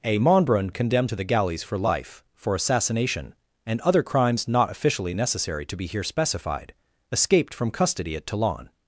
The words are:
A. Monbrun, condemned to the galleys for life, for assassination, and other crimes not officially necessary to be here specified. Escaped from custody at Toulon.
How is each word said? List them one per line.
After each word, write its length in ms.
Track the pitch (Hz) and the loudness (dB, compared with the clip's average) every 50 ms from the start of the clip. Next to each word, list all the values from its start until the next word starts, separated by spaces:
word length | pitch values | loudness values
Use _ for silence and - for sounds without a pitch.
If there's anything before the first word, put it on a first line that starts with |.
| - | 0
A. 140 | 117 107 | 0 2
Monbrun, 540 | 104 120 160 185 196 175 127 117 101 95 95 | 4 4 6 6 4 4 4 2 2 2 -2
condemned 400 | - - 123 117 123 123 127 110 | -4 -2 -2 2 2 2 0 0
to 60 | 113 | -2
the 100 | 90 98 | -6 -2
galleys 380 | 92 120 110 101 90 85 82 - | 0 0 2 2 0 -2 -6 -6
for 140 | - 107 | -6 -6
life, 460 | 95 95 - 85 73 64 - - - _ _ _ | -2 0 0 0 -2 -4 -10 -18 -20 _ _ _
for 220 | _ - 110 98 | _ -4 -2 -2
assassination, 800 | 90 - - 131 117 - - 113 113 123 123 - - 67 55 - _ _ _ _ _ _ | -2 0 0 0 0 0 0 0 -2 -2 -2 -4 -6 -8 -12 -18 _ _ _ _ _ _
and 160 | 113 113 117 | -4 -4 0
other 220 | - 170 180 175 131 | 2 4 4 4 2
crimes 440 | - - 135 123 120 120 117 - | 2 2 2 4 4 2 0 -2
not 240 | - 117 123 117 - | 0 2 2 2 2
officially 420 | - - - 147 - - 95 87 90 | 0 0 0 0 0 0 -4 -4 -2
necessary 520 | 98 120 - - 92 - - 78 73 76 | -2 -2 -2 -2 -4 -4 -4 -4 -6 -6
to 120 | - - | -6 -6
be 100 | 85 95 | -6 -6
here 180 | 82 - 104 92 | -4 -4 -6 -6
specified. 680 | - - 156 160 - - 87 - 82 76 69 - - - _ _ _ _ _ _ _ | -4 -2 -2 -2 -2 -2 -4 -4 -4 -6 -6 -8 -14 -20 _ _ _ _ _ _ _
Escaped 420 | - - - - 196 175 147 - - | -2 -2 2 4 4 4 4 0 -4
from 180 | - 123 113 | -4 -4 -4
custody 440 | - - 180 175 - - 85 82 78 | 0 0 -2 0 0 -4 -6 -4 -6
at 100 | 76 - | -6 -6
Toulon. 440 | - - 104 113 104 76 62 82 - _ _ _ | -4 -2 0 0 0 -2 -4 -12 -20 _ _ _